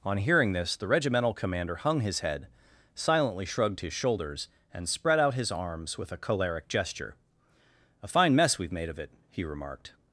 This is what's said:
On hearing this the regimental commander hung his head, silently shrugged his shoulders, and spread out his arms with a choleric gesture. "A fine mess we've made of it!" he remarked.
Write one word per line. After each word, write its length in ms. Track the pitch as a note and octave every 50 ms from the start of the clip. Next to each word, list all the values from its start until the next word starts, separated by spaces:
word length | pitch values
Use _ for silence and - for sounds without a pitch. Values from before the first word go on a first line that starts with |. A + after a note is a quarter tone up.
| -
On 140 | G2 G2+
hearing 360 | G2 G2+ C#3 F3 E3 B2+ G#2 F#2
this 220 | F2 F2 - -
the 120 | - G#2
regimental 460 | F#2+ C3 E3+ C#3+ C#3 B2 A#2+ A#2+ A#2 G#2
commander 420 | - - G2 F2+ F2 F2 E2+ E2+
hung 260 | - - D3 D#3+ D3
his 200 | A2+ G2+ F2+ -
head, 260 | - D#2+ D2 C#2+ C2+ - - - _ - - _ _ _ _
silently 500 | - - - D#3+ D#3+ D3 A#2+ F#2 F#2 F#2+
shrugged 360 | F2 - - A2+ G#2+ G2 -
his 120 | - D#2 -
shoulders, 540 | - - B2+ A#2 F#2 D#2+ D2 C#2+ C#2 - - _ _ _ _ -
and 160 | - F2 E2
spread 300 | - - - D#3+ D#3 D#3
out 160 | D3 C#3+ B2
his 160 | C3 A#2+ -
arms 460 | F#2+ E2 F2+ F2 E2 E2 E2 D#2+ -
with 140 | - F#2+ -
a 60 | F2+
choleric 500 | E2+ - - G#2+ F#2+ F#2+ F2 E2+ E2 -
gesture. 480 | _ - G#2+ F#2 - - - - G#1 - _ _ _ _ _ _ _ _ _ _ _ _ _ _ _ _ _
"A 60 | -
fine 280 | G#2 - E3+ F3+ D#3+ C3
mess 220 | D3 E3+ C#3 -
we've 140 | - F#2 D#2+
made 180 | F2+ E2+ E2 E2
of 100 | D#2+ D#2
it!" 120 | D2+ - - _ _ _
he 140 | _ - F2
remarked. 500 | D#2 D2 D2 C#2+ C#2+ C2+ - _ - - _ _ _